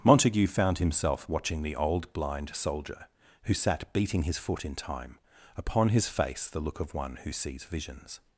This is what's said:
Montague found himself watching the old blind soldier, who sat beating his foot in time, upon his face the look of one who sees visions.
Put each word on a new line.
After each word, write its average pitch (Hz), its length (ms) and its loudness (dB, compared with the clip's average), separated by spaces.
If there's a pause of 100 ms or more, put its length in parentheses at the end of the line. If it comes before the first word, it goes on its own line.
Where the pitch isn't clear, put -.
Montague 120 440 8
found 92 320 2
himself 80 500 0
watching 78 340 -4
the 76 140 -4
old 78 380 0
blind 73 380 -4
soldier, - 560 -6 (340)
who 107 100 0
sat - 400 -2
beating 98 300 0
his 80 160 -2
foot - 260 -4
in 71 120 -8
time, 65 420 -10 (380)
upon 113 320 2
his 110 180 4
face - 420 -4
the 80 120 -6
look 76 180 -4
of 78 160 -6
one 67 300 -6
who 76 80 -6
sees 67 320 -8
visions. - 560 -10 (160)